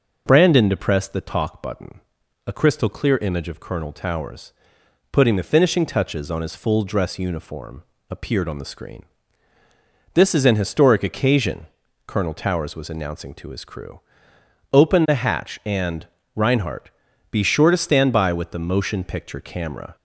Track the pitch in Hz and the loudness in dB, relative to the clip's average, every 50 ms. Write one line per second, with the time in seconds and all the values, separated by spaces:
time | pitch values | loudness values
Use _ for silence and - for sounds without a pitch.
0 | _ _ _ _ _ - 131 147 180 185 151 131 110 98 98 - - - 101 95 | _ _ _ _ _ 4 6 8 8 8 6 6 6 4 2 0 0 0 0 0
1 | - - - 95 - - - 92 78 78 - - - 64 - _ 50 50 - - | 0 -2 -8 -8 -8 -4 -4 -4 -4 -4 -8 -10 -10 -10 -10 _ -16 -20 -20 -20
2 | _ _ _ _ _ _ _ _ _ - - - - 151 - - - 104 - - | _ _ _ _ _ _ _ _ _ -12 -6 0 0 0 2 2 -4 -4 -2 -2
3 | - 143 135 - 107 98 90 87 78 87 78 - - - 95 85 80 76 76 - | 0 0 0 2 0 -2 -2 -2 -4 -6 -10 -12 -8 -6 -6 -6 -6 -8 -10 -8
4 | - 90 85 80 73 55 - - - - _ _ _ _ _ _ _ _ _ _ | -6 -4 -4 -4 -6 -8 -12 -16 -20 -20 _ _ _ _ _ _ _ _ _ _
5 | _ _ - 139 135 120 107 92 85 - - 160 180 170 - 180 165 - - 107 | _ _ 2 4 4 4 4 0 0 2 2 2 4 4 2 -2 -2 0 0 -2
6 | 92 - - 80 73 73 82 82 80 80 - - - 113 107 110 107 95 104 101 | -2 -2 -4 -8 -6 -4 -4 -4 -4 -6 -8 -6 -2 0 0 0 0 0 -2 -2
7 | 92 87 - - 92 90 85 78 - - 78 71 60 55 62 78 - _ _ _ | -2 -2 -4 -6 -6 -4 -4 -6 -8 -10 -12 -12 -12 -14 -16 -18 -20 _ _ _
8 | _ _ - _ - - 120 98 90 78 76 71 65 - - - - 50 55 - | _ _ -12 _ -6 -2 -2 -2 -2 -2 -6 -8 -10 -12 -12 -14 -14 -14 -14 -18
9 | - _ _ _ _ _ _ _ _ _ _ _ _ _ _ _ _ _ _ _ | -20 _ _ _ _ _ _ _ _ _ _ _ _ _ _ _ _ _ _ _
10 | _ _ _ 165 190 - - 151 131 131 110 104 98 - - - 147 131 113 98 | _ _ _ 2 4 4 4 4 4 4 4 4 0 -2 2 4 6 6 6 4
11 | - 95 - - - 131 143 139 110 92 65 - 80 - _ _ _ _ _ _ | 2 -4 -4 -2 0 2 2 2 0 -2 -6 -6 -12 -20 _ _ _ _ _ _
12 | _ - - 104 92 82 78 - - 101 92 82 76 73 - 80 76 - 80 80 | _ -6 -4 -2 -2 -2 -6 -4 -4 -2 -2 -2 -4 -6 -8 -12 -10 -10 -8 -8
13 | 76 73 76 - - 69 71 - - 71 67 - - - - - - 50 - - | -6 -8 -8 -10 -12 -16 -14 -14 -14 -14 -14 -14 -16 -16 -14 -14 -14 -14 -16 -20
14 | _ _ _ _ _ _ _ _ _ _ _ _ _ _ - 139 139 - - 180 | _ _ _ _ _ _ _ _ _ _ _ _ _ _ 6 6 6 6 4 2
15 | 160 156 147 120 110 123 87 60 - - - - _ 107 101 95 92 87 82 80 | 4 2 0 0 0 -2 -2 -4 -6 -12 -16 -10 _ -4 -4 -2 -2 -2 -4 -6
16 | - _ _ _ _ _ _ 107 104 117 127 117 92 82 60 50 _ - _ _ | -10 _ _ _ _ _ _ -2 0 2 2 0 -2 -4 -8 -10 _ -20 _ _
17 | _ _ _ _ _ _ - 107 101 - - - 151 170 175 175 - - 151 135 | _ _ _ _ _ _ -2 -2 0 0 2 4 4 4 4 0 0 0 2 2
18 | 135 135 117 110 95 90 85 85 87 - - 85 85 87 92 98 98 - - 95 | 2 2 2 2 0 0 -2 -4 -6 -8 -8 -8 -4 0 0 0 0 0 -4 -6
19 | 90 - - 87 - - - 69 _ - - 90 85 78 69 52 50 - - _ | -6 -6 -8 -8 -8 -10 -14 -14 _ -10 -8 -8 -8 -6 -8 -10 -12 -16 -16 _